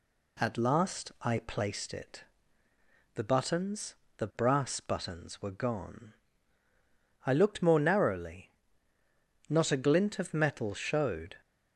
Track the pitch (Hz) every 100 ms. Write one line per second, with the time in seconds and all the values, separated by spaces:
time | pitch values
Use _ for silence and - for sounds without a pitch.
0 | _ _ _ - 113 120 120 151 185 -
1 | - - 123 117 - - 104 - - -
2 | - - - _ _ _ _ _ _ _
3 | _ - 110 131 - 170 196 208 - -
4 | _ - 104 - 117 143 127 - - 95
5 | - 85 90 - 101 95 123 110 82 -
6 | 110 _ _ _ _ _ _ _ _ _
7 | _ _ - 139 208 - 170 160 151 202
8 | 139 92 85 90 - _ _ _ _ _
9 | _ _ _ _ _ 151 156 139 143 165
10 | 208 - 180 156 151 - 110 95 - 151
11 | 139 82 82 - _ _ _